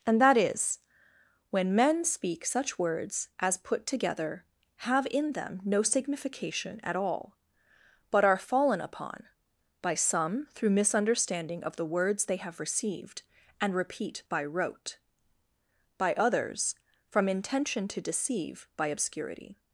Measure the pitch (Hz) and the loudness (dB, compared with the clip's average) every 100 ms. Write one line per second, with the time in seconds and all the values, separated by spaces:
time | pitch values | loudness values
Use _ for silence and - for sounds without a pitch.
0 | - 226 262 247 180 - - - _ _ | 4 6 8 6 4 0 -2 -2 _ _
1 | _ _ _ _ _ 190 185 202 285 330 | _ _ _ _ _ 0 2 4 4 4
2 | 330 - 180 - - 247 269 - 175 165 | 0 -2 -4 -4 -2 -2 -2 -2 -2 -2
3 | 202 - - - 185 185 - 226 - 262 | -4 -6 -8 -4 -2 -2 -2 -2 -2 -2
4 | 175 165 156 185 _ _ _ _ - 262 | -2 -2 -6 -8 _ _ _ _ 0 0
5 | 262 277 302 - - 185 196 202 214 269 | 2 -2 -2 -4 -6 -6 0 0 2 0
6 | 269 277 262 - 165 - - - - 180 | 0 -6 -6 -6 -8 -6 -8 -8 -4 -2
7 | 196 - - _ _ _ _ _ _ _ | -2 -2 -6 _ _ _ _ _ _ _
8 | _ 208 196 190 - 254 285 190 - - | _ 6 6 6 4 4 4 2 -2 -8
9 | - - - _ _ _ _ _ 180 - | -10 -10 -16 _ _ _ _ _ -2 0
10 | - 180 160 226 302 - 220 196 208 214 | 2 2 0 -2 -6 0 4 4 4 2
11 | 208 240 - 175 160 170 160 - 160 175 | 2 2 0 -2 -4 -6 -6 -4 -2 2
12 | 185 202 - 185 185 - 156 - 220 175 | 2 0 -2 -2 -4 -8 -6 -4 -4 -6
13 | - - _ _ _ _ 208 185 180 - | -10 -18 _ _ _ _ -2 0 -2 -6
14 | 202 - _ 160 147 170 165 - - - | -8 -8 _ -4 -2 -2 -4 -4 -14 -16
15 | _ _ _ _ _ _ _ _ _ _ | _ _ _ _ _ _ _ _ _ _
16 | 185 - 233 180 113 - - - _ _ | -2 2 2 2 -2 -4 -6 -6 _ _
17 | _ 214 190 190 202 269 285 226 196 - | _ 0 2 0 -2 -2 0 -2 -4 -6
18 | 165 - - 226 - - - - 151 147 | -4 -4 -2 -4 -4 -10 -14 -6 -4 -2
19 | - - 143 - - 196 _ | -4 -6 -8 -10 -14 -20 _